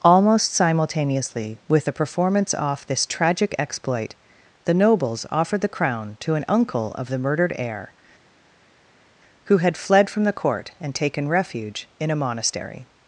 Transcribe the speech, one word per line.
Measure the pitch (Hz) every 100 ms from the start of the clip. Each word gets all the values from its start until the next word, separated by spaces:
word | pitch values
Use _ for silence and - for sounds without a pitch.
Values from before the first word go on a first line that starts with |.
Almost | 170 185 208 220 -
simultaneously | - 170 165 156 160 143 135 123 117 110 110 -
with | 156
the | 147
performance | - 151 - 180 139 101
off | - 147 143 -
this | 131 -
tragic | - 165 175 208 -
exploit, | 147 - - 120 110 - _ _ _ _
the | -
nobles | 175 208 214 127 113 -
offered | 151 170 208
the | 208
crown | - 156 117 107 107
to | - 156
an | -
uncle | 214 233 120 107
of | - 120
the | 131
murdered | 135 151 175 -
heir, | 120 107 - _ _ _ _ _ _ _ _ _ _ _ _ _ _ _ -
who | 196
had | 175 160
fled | - 196 202
from | 214
the | 208
court | 202 147 104 - -
and | 151 -
taken | 147 151 143
refuge | 170 185 120 107 104 - _
in | 156
a | 151
monastery. | 131 113 110 - - - 123 _